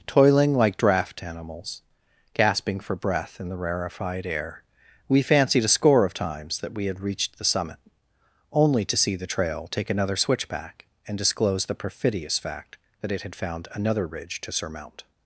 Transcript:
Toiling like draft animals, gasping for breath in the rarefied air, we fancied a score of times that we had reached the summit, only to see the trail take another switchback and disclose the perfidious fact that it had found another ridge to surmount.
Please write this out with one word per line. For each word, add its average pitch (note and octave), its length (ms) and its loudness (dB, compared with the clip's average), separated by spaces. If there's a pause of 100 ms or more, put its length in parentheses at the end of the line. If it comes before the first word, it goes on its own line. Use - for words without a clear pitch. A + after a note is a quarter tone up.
Toiling C#3+ 480 6
like A2+ 220 4
draft F#2+ 460 2
animals, E2 600 -10 (500)
gasping G2+ 460 2
for - 160 -6
breath F2+ 440 -4
in F2+ 100 -6
the F#2 80 -6
rarefied F2+ 680 -6
air, D#2+ 380 -6 (440)
we C#3 140 4
fancied C3+ 440 4
a G#2+ 60 2
score C3+ 340 6
of F2 80 -4
times D#2 460 -6
that - 140 -8
we G2+ 120 -4
had F#2+ 140 -4
reached G2 380 -4
the - 80 -10
summit, - 320 -2 (760)
only D3 320 4
to F#2 140 -2
see G2 180 0
the F2+ 120 -8
trail D#2+ 400 -2
take - 220 -4
another G2 280 0
switchback - 680 -4 (220)
and G#2 100 -6
disclose G2 480 0
the - 100 -6
perfidious F#2+ 640 -4
fact - 380 -10 (240)
that G2+ 100 -6
it G2 100 -4
had F2+ 140 -10
found E2 380 -6
another G#2 340 0
ridge D#2 340 -10
to - 100 -12
surmount. D#2 520 -8 (220)